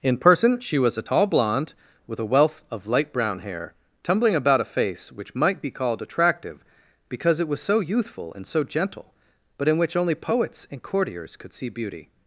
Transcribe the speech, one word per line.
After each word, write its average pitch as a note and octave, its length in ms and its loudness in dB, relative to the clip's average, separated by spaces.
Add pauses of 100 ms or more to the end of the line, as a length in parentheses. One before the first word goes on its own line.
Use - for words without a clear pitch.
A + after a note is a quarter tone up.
In B2+ 140 2
person G3+ 420 6
she D3+ 200 -2
was B2 180 2
a A2 60 -6
tall D#3+ 240 2
blonde, C3+ 480 2 (340)
with A2+ 120 -8
a G#2+ 120 -4
wealth D3 400 4
of G2+ 160 -8
light C3+ 240 0
brown G#2+ 280 -2
hair F2 340 -10 (280)
tumbling G#3+ 320 2
about C3+ 280 4
a - 40 -2
face - 460 -4
which - 240 -12
might D#3 260 0
be C3+ 120 -8
called A#2 300 -2
attractive A2 640 -2 (460)
because D#3 300 0
it E3 80 0
was D3 120 -2
so G#3+ 200 0
youthful D#3+ 540 -4
and G2 120 -12
so D#3 180 -2
gentle, - 480 -4 (460)
but C#3 100 0
in D#3 100 2
which E3+ 180 0
only F3 180 0
poets - 560 -2
and C3+ 140 -12
courtiers G2+ 520 -4
could - 160 -16
see - 160 -8
beauty. G2 420 -8 (160)